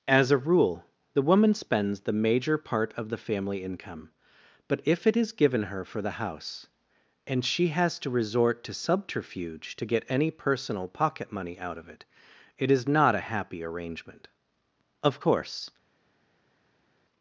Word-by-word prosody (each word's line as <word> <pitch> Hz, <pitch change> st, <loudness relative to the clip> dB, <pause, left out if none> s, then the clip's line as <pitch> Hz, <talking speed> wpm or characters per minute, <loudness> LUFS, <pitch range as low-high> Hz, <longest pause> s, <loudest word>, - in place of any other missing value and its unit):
As 135 Hz, 0 st, +6 dB
a 145 Hz, -, +8 dB
rule, 130 Hz, -, +3 dB, 0.3 s
the 140 Hz, -, +4 dB
woman 195 Hz, +9 st, +6 dB
spends 100 Hz, -, -1 dB
the -, -, -2 dB
major 120 Hz, +8 st, +2 dB
part 110 Hz, -7 st, -2 dB
of 115 Hz, -2 st, -6 dB
the 115 Hz, -, -4 dB
family 100 Hz, -3 st, -4 dB
income, 90 Hz, -3 st, -10 dB, 0.6 s
but -, -, -1 dB
if 165 Hz, +4 st, +1 dB
it 220 Hz, 0 st, +5 dB
is 230 Hz, -2 st, +2 dB
given 145 Hz, -, +3 dB
her 95 Hz, -2 st, -7 dB
for -, -, -6 dB
the -, -, -5 dB
house -, -, -7 dB, 0.6 s
and 125 Hz, -2 st, -1 dB
she 175 Hz, +8 st, +3 dB
has 170 Hz, +1 st, +1 dB
to 140 Hz, -, -4 dB
resort 120 Hz, 0 st, +1 dB
to -, -, -9 dB
subterfuge 95 Hz, -, -4 dB
to -, -, -6 dB
get 115 Hz, -1 st, 0 dB
any 145 Hz, +5 st, +2 dB
personal 135 Hz, -10 st, -2 dB
pocket 155 Hz, +6 st, -2 dB
money 90 Hz, -4 st, -8 dB
out 90 Hz, -2 st, -7 dB
of 85 Hz, 0 st, -15 dB
it, 75 Hz, -1 st, -19 dB, 0.5 s
it 130 Hz, 0 st, +1 dB
is 135 Hz, -2 st, +4 dB
not 145 Hz, -3 st, +6 dB
a 100 Hz, 0 st, -3 dB
happy 95 Hz, -6 st, -5 dB
arrangement. 85 Hz, 0 st, -10 dB, 0.8 s
Of -, -, +2 dB
course -, -, -1 dB
120 Hz, 160 wpm, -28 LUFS, 95-150 Hz, 0.8 s, a